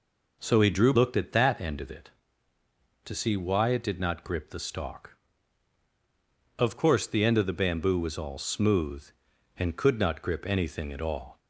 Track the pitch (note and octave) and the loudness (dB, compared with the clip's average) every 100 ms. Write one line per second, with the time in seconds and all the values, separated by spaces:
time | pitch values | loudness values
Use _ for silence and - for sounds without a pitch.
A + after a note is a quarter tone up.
0 | _ _ _ _ - A2+ G#2 F#2 B2 A#2+ | _ _ _ _ 2 4 4 4 4 6
1 | B2 G#2 E2 A2+ C3 A#2 E2 D2 C#2+ D#2 | 4 0 0 2 2 0 -6 -6 -10 -12
2 | - _ _ _ _ _ _ _ _ _ | -18 _ _ _ _ _ _ _ _ _
3 | - G#2 A#2 G2+ F2+ G2 A#2 B2 G#2+ F2 | -10 -4 -2 -2 0 0 2 0 -2 -2
4 | F2+ E2 - E2+ - E2+ - - C#2 - | -2 -2 -4 -6 -6 -12 -10 -8 -10 -10
5 | - _ _ _ _ _ _ _ _ _ | -20 _ _ _ _ _ _ _ _ _
6 | _ _ _ _ _ - A#2+ - D#3+ B2 | _ _ _ _ _ -2 -2 2 2 2
7 | - A2 A2 A2+ F#2 E2+ F#2 E2+ F#2+ F#2 | 2 0 4 2 0 0 -2 0 0 0
8 | E2 D#2 D2+ C#2 - - G#2 G2 D2 C#2+ | -2 -6 -8 -8 -8 0 2 2 0 -8
9 | - _ _ _ _ - F2 D#2 C#3 A#2 | -14 _ _ _ _ -4 -4 2 0 2
10 | F#2 E2 - D#2+ F#2+ F#2+ E2 - D2 C#2 | -2 -2 -6 -6 -2 -2 -2 -4 -8 -6
11 | D#2 D2 - - | -4 -6 -8 -20